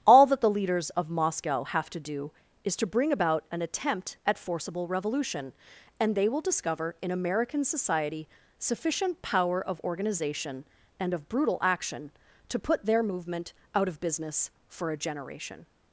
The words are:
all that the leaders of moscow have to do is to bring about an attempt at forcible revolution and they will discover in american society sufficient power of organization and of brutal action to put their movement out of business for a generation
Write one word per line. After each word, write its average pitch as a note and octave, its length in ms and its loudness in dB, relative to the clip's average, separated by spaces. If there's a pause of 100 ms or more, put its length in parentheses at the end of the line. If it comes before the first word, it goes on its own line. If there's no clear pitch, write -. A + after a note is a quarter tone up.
all C4 200 12
that C4 160 0
the A3 80 4
leaders F3+ 420 0
of E3+ 200 -2
moscow D#3+ 520 0
have D#3+ 280 -2
to E3 100 -8
do D3 320 -6 (320)
is G3 140 -2
to A3+ 80 0
bring B3 260 2
about E3 400 2
an E3+ 100 -4
attempt G3 540 -4 (100)
at G#3 120 2
forcible F3 500 -4
revolution F#3 640 -2 (480)
and G#3+ 160 2
they G3+ 140 4
will C#4 100 0
discover E3 640 -2
in F3+ 100 -4
american G#3 540 0
society D#3 600 -2 (320)
sufficient - 640 -2
power F3+ 400 2
of F3 220 -6
organization D#3+ 800 -4 (340)
and F3+ 160 -2
of D#3 160 -4
brutal A#3+ 320 0
action D3+ 520 -2 (360)
to G#3 120 -2
put - 260 0
their A3+ 160 4
movement F3 500 -4 (220)
out G3 140 2
of D#3 120 -10
business D#3+ 500 -4 (180)
for E3 220 -6
a D#3 60 -4
generation D3 720 -10 (260)